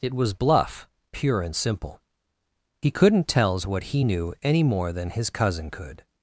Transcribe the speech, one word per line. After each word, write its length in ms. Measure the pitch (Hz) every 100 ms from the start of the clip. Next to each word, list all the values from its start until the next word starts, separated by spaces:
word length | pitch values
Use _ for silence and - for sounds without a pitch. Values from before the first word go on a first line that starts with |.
It 120 | 127
was 180 | 127 117
bluff 540 | 95 131 151 - - - _ _
pure 300 | - 143 110
and 140 | 87
simple. 460 | 78 - 101 76 - _ _ _ _ _ _ _ _
He 80 | 143
couldn't 380 | - 196 214 165
tells 400 | 131 104 92 92
what 160 | 95
he 200 | - 139
knew 320 | 127 87 85 85
any 220 | 139 160
more 300 | 151 98 87
than 160 | 87 90
his 200 | - -
cousin 400 | - 107 82 80
could. 340 | - 73 - _ _